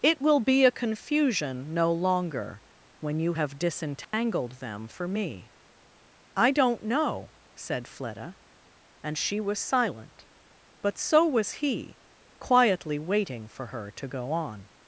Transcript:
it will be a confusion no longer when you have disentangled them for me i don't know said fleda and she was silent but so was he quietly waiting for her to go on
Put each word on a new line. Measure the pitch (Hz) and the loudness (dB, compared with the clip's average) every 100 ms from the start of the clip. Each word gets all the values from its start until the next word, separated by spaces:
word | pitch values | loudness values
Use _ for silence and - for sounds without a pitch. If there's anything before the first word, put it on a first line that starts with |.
it | 285 320 | 4 4
will | 294 294 | 4 6
be | 226 262 | 6 6
a | 262 | 6
confusion | - 226 220 - 294 285 202 143 127 143 | 4 -4 -4 -2 2 2 2 -2 -4 -4
no | 165 170 | 2 2
longer | 170 185 180 175 135 101 - - - - - | 2 2 0 0 -4 -6 -10 -20 -20 -20 -8
when | 151 156 | -4 0
you | 165 | 0
have | 160 147 139 | 0 -2 0
disentangled | 175 - 151 143 - 220 233 185 120 | -4 -2 -6 -8 -6 -2 0 -2 -4
them | 127 123 104 113 | -8 -10 -8 -10
for | - 180 | -8 -4
me | 208 190 98 107 _ _ _ _ _ _ _ _ - | -2 -4 -8 -14 _ _ _ _ _ _ _ _ 2
i | 233 | 4
don't | 285 254 233 | 4 2 2
know | 214 262 285 104 107 - _ | -2 0 0 -2 -8 -18 _
said | - - 131 120 | -18 -6 -6 -6
fleda | - 123 104 135 196 _ _ _ _ _ _ | -8 -8 -6 -12 -14 _ _ _ _ _ _
and | 156 156 | -6 -4
she | - 208 | -2 -2
was | 202 208 | -2 -4
silent | - 262 226 143 - - - - _ - _ - | 0 0 0 -4 -14 -20 -20 -20 _ -20 _ -4
but | 202 - | -4 -2
so | - 311 339 | 4 4 6
was | 254 208 - | 2 -2 -4
he | 294 190 - - _ _ - - | -2 -2 -6 -16 _ _ -20 -18
quietly | - - 247 180 156 147 | 2 4 6 2 -2 -4
waiting | 160 208 202 120 110 | 0 0 0 -6 -10
for | - 120 | -12 -8
her | 123 104 | -8 -8
to | - 135 | -8 -8
go | 131 123 | -6 -4
on | 165 147 104 98 - | -4 -4 -8 -16 -20